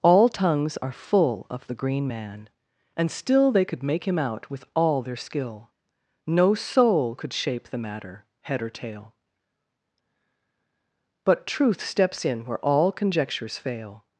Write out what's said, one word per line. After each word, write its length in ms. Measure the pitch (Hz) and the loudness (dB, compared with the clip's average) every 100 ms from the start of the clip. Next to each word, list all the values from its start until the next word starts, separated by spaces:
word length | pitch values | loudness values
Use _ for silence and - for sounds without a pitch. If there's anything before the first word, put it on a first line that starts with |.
All 260 | 170 185 233 | 8 8 6
tongues 480 | - 185 147 151 - | 4 0 2 -2 -4
are 140 | 131 | -8
full 540 | - - 202 147 101 - | -8 0 4 4 0 -8
of 180 | 123 - | -10 -8
the 80 | |
Green 320 | 120 131 135 139 | -6 -2 -2 -4
Man, 440 | 113 104 104 107 _ _ _ _ - | -6 -10 -12 -16 _ _ _ _ -4
and 140 | 165 | -4
still 420 | - - 269 269 | -2 2 4 4
They 140 | 208 | 4
could 180 | 185 139 | 0 -2
make 240 | 139 165 - | -2 -2 -2
him 120 | 175 | -2
out 320 | 131 113 - | -2 -4 -8
with 140 | 135 - | -12 -6
all 280 | 160 165 139 | 0 2 0
their 140 | 123 123 | -4 -10
skill; 540 | - 151 123 107 113 _ _ _ _ _ - | -6 -6 -6 -10 -20 _ _ _ _ _ -2
No 280 | 165 185 | 4 4
soul 640 | 208 - - 240 175 123 | 2 0 4 4 4 0
could 200 | 120 151 | -4 -8
shape 340 | - - 123 - | -6 -4 -4 -6
the 100 | 123 | -8
matter, 460 | 110 107 92 101 _ _ | -8 -10 -12 -18 _ _
head 200 | - 131 | -6 -4
or 80 | 113 | -4
tail 440 | - 117 104 107 _ _ _ _ _ _ _ _ _ _ _ _ _ _ _ _ _ _ _ _ _ | -8 -12 -12 -16 _ _ _ _ _ _ _ _ _ _ _ _ _ _ _ _ _ _ _ _ _
But 220 | - 175 - | 2 2 0
Truth 360 | - 277 196 | 2 2 2
steps 420 | - - 185 - | -2 0 0 0
in 220 | 151 117 117 | -4 -4 -6
where 140 | 117 | -4
all 320 | - 143 180 | 2 4 2
conjectures 680 | - 202 165 135 - 113 - | 2 0 0 -2 -4 -8 -8
fail. 480 | 131 117 107 107 _ | -8 -8 -10 -16 _